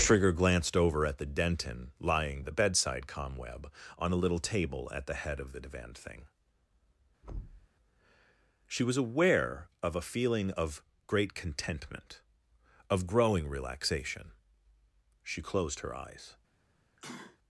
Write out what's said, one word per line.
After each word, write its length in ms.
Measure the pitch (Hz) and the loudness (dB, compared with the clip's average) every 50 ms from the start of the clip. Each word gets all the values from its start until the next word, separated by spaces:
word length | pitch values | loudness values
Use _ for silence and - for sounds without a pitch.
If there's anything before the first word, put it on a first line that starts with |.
Trigger 300 | - - 113 101 95 95 | 8 8 6 8 8 4
glanced 440 | 85 80 90 92 90 87 82 - - | 6 6 6 6 6 6 2 2 4
over 300 | 92 87 85 73 76 76 | 6 4 6 4 2 0
at 140 | 73 69 - | 0 0 -4
the 80 | 73 | -6
Denton 640 | 71 69 78 85 87 85 78 - 62 60 62 62 62 - _ | -4 -2 0 0 0 0 0 -2 -6 -8 -8 -12 -14 -14 _
lying 420 | - 85 80 78 78 71 69 69 | 0 2 2 2 0 -2 -6 -6
the 120 | 65 73 | -8 -4
bedside 560 | 71 - 104 101 90 - - - 64 65 67 - | 2 2 2 4 4 2 0 0 -4 -6 -8 -8
ComWeb 580 | - 76 71 67 67 64 62 58 60 69 73 73 - - - - - - | -8 -8 -6 -6 -6 -8 -10 -10 -12 -12 -14 -14 -16 -18 -20 -18 -6 -2
on 140 | 80 90 | 0 2
a 100 | 90 90 | 2 4
little 160 | 90 90 87 85 | 4 2 2 0
table 500 | - - - 101 82 71 73 65 62 - - | -2 -2 0 0 0 -2 -4 -8 -8 -6 -8
at 140 | 69 67 - | -8 -6 -6
the 80 | 71 | -8
head 240 | - - 78 73 67 | -6 -4 -6 -6 -6
of 120 | 69 67 | -8 -10
the 80 | 65 62 | -12 -12
divan 340 | 60 69 69 64 58 60 - | -12 -10 -12 -12 -12 -12 -16
thing. 320 | - - - - - - - _ _ _ _ _ _ _ _ _ _ _ _ _ _ _ _ _ _ - - - - - - - - - _ _ _ _ _ _ _ _ _ _ _ _ _ _ _ _ _ _ _ _ | -14 -16 -16 -16 -16 -20 -20 _ _ _ _ _ _ _ _ _ _ _ _ _ _ _ _ _ _ -14 -10 -10 -10 -10 -10 -18 -20 -20 _ _ _ _ _ _ _ _ _ _ _ _ _ _ _ _ _ _ _ _
She 160 | _ - - 127 | _ -2 0 0
was 120 | 120 127 | 2 2
aware 760 | 143 131 113 117 147 175 190 147 85 65 60 65 71 - - _ _ | 0 0 0 2 4 6 6 6 4 2 0 -4 -10 -14 -18 _ _
of 140 | - 87 82 | -4 -2 -2
a 80 | 87 85 | -2 -4
feeling 480 | - - 120 123 120 117 110 98 95 | -2 -2 0 2 2 2 2 0 0
of 340 | - - 82 80 73 - _ _ _ _ _ | 0 -2 -2 -2 -4 -10 _ _ _ _ _
great 260 | - 107 101 104 92 - | 0 2 2 2 0 -2
contentment, 880 | - - 82 71 - - - 87 71 - - - - - _ - - _ _ _ _ _ _ _ _ _ _ _ _ - _ | -8 -8 -6 -6 -4 -6 -6 -6 -6 -8 -12 -14 -14 -14 _ -20 -20 _ _ _ _ _ _ _ _ _ _ _ _ 0 _
of 160 | 104 92 90 | 2 2 2
growing 400 | 85 101 120 117 110 104 87 76 | 4 4 6 6 6 4 2 0
relaxation. 840 | 71 71 67 65 64 64 - - - 85 71 62 - - - - - - _ _ _ _ _ _ _ _ _ _ _ _ _ _ _ _ _ _ | -2 -6 -6 -6 -8 -8 -4 -2 0 0 0 -2 -6 -10 -10 -12 -18 -20 _ _ _ _ _ _ _ _ _ _ _ _ _ _ _ _ _ _
She 180 | - - - | -8 -8 -8
closed 380 | - - - 98 85 73 67 - | -6 0 0 2 2 0 -2 -6
her 160 | - 64 62 | -8 -8 -8
eyes. 420 | 67 64 64 - - - - - _ _ _ _ _ _ _ _ _ _ _ _ _ - - - - - - - _ _ | -10 -12 -12 -16 -18 -20 -20 -20 _ _ _ _ _ _ _ _ _ _ _ _ _ -14 -14 -12 -14 -14 -18 -20 _ _